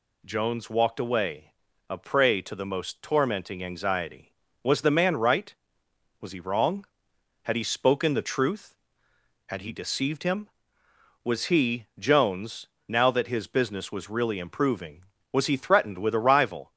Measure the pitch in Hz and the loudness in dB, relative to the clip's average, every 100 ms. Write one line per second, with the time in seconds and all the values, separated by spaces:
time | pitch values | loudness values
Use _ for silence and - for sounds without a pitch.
0 | _ _ 95 107 113 117 - 113 113 - | _ _ -6 -2 -2 -2 -2 2 2 0
1 | 120 120 95 73 78 _ _ _ _ 95 | 0 0 0 -4 _ _ _ _ _ -10
2 | - 139 127 101 - 98 98 92 90 - | 0 2 4 2 -4 -8 -4 -4 -6 -14
3 | - 151 135 101 - 92 92 87 98 92 | -2 2 2 -2 -6 -8 -8 -4 -2 -2
4 | 82 - _ _ _ _ 123 139 151 151 | -4 -12 _ _ _ _ 0 2 4 4
5 | 180 147 117 151 - _ _ _ _ _ | 2 2 2 2 -2 _ _ _ _ _
6 | _ _ 98 92 85 101 135 202 196 _ | _ _ -12 -10 -2 0 0 -2 -12 _
7 | _ _ _ _ - 113 107 - 131 139 | _ _ _ _ -4 -4 -4 2 2 4
8 | 160 127 - - 135 208 - _ _ _ | 2 0 -2 -2 -2 -2 -14 _ _ _
9 | _ _ _ _ - 95 101 104 87 - | _ _ _ _ -12 -10 -10 -10 -8 -4
10 | 135 151 175 196 208 _ _ _ _ _ | -4 -2 -4 -4 -6 _ _ _ _ _
11 | _ _ 120 117 - 170 123 120 110 - | _ _ -4 -2 2 2 2 -2 -10 -8
12 | 104 147 113 92 90 - - _ - 117 | 4 4 4 0 -8 -12 -16 _ -4 2
13 | 127 123 117 120 98 135 117 98 - 101 | 4 2 0 -4 0 0 0 -4 -6 -10
14 | 87 113 117 101 87 - 143 101 82 73 | -6 -4 -2 -4 -8 -2 0 0 -6 -14
15 | - _ _ 131 135 135 - 196 107 90 | -20 _ _ -2 0 -2 4 4 4 -2
16 | 107 113 120 139 123 82 67 | 0 2 4 4 2 -4 -14